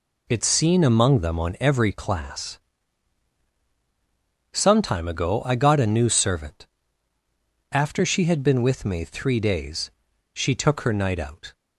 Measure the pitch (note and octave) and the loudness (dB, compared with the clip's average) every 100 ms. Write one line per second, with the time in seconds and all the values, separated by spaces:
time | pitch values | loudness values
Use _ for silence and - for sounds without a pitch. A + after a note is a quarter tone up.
0 | _ _ _ A#2 - - D#3+ F3+ D3 A2+ | _ _ _ -2 0 0 2 4 4 6
1 | B2 C3 E2 E2 E2+ - C3 C3 A2 - | 6 4 2 -2 -4 -2 0 2 0 -2
2 | - F#2 C#2 - - - _ _ _ _ | -4 -4 -6 -12 -12 -14 _ _ _ _
3 | _ _ _ _ _ _ _ _ _ _ | _ _ _ _ _ _ _ _ _ _
4 | _ _ _ _ _ - F#3+ A3 - F2+ | _ _ _ _ _ 0 2 2 2 -4
5 | E2 E2+ F2 A2+ B2+ B2+ C#3+ D3+ A2 A2 | -4 -4 -2 -2 -2 2 2 2 2 2
6 | A#2+ - G#2 F2 D2 _ - _ _ _ | 2 0 0 -4 -8 _ -20 _ _ _
7 | _ _ _ _ _ _ _ C#3 D3 - | _ _ _ _ _ _ _ -2 -2 -2
8 | F3+ - E3 E3 C3+ C3 B2 C3 G#2+ F2 | -2 0 0 2 2 2 0 0 -4 -6
9 | D#2+ - C#3 A#2+ G#2 F2 C#2+ D#2 - _ | -8 -6 -2 0 0 -2 -4 -10 -12 _
10 | _ _ _ - - B2 D3+ D3 B2+ G#2 | _ _ _ -6 -4 0 0 0 -2 -2
11 | F#2+ F2+ C#2+ D#2+ - _ _ | -2 -4 -8 -12 -20 _ _